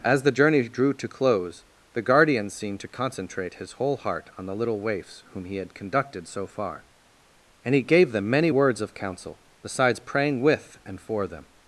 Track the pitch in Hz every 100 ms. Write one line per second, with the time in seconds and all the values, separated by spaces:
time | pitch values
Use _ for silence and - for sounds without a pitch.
0 | - 135 139 123 147 147 117 113 139 135
1 | 117 - 131 104 90 - _ _ _ 123
2 | 104 139 156 123 104 - 107 98 - -
3 | 123 - 92 - 90 - 92 - 135 135
4 | 107 82 - - 95 101 117 107 107 98
5 | - - - 98 90 98 90 - 98 135
6 | 139 95 85 101 95 - 98 76 - _
7 | _ _ _ _ _ _ 117 139 113 160
8 | 165 107 101 139 165 135 135 107 104 -
9 | 101 90 - - _ _ - - 127 113
10 | - 143 147 131 143 139 - - - 95
11 | - 107 92 80 - _